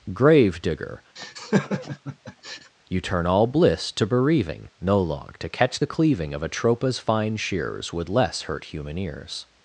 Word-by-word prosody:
Grave 120 Hz, -, +6 dB
digger, -, -, -5 dB, 1.9 s
you 90 Hz, -, -2 dB
turn 90 Hz, -2 st, -2 dB
all 95 Hz, +5 st, +5 dB
Bliss 155 Hz, +8 st, +3 dB
to 115 Hz, -, 0 dB
bereaving; 130 Hz, +9 st, +1 dB
no 100 Hz, +3 st, +3 dB
log 75 Hz, -7 st, -4 dB
To -, -, -8 dB
catch 125 Hz, +3 st, 0 dB
the 150 Hz, -, 0 dB
cleaving 140 Hz, -, +1 dB
Of 70 Hz, -, -7 dB
Atropa's 120 Hz, +2 st, 0 dB
fine 110 Hz, 0 st, 0 dB
shears 110 Hz, -, -4 dB
Would 85 Hz, -1 st, -5 dB
less -, -, +1 dB
hurt -, -, -8 dB
human 75 Hz, 0 st, -10 dB
ears. 95 Hz, -2 st, -8 dB
110 Hz, 145 wpm, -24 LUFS, 85-130 Hz, 1.9 s, Grave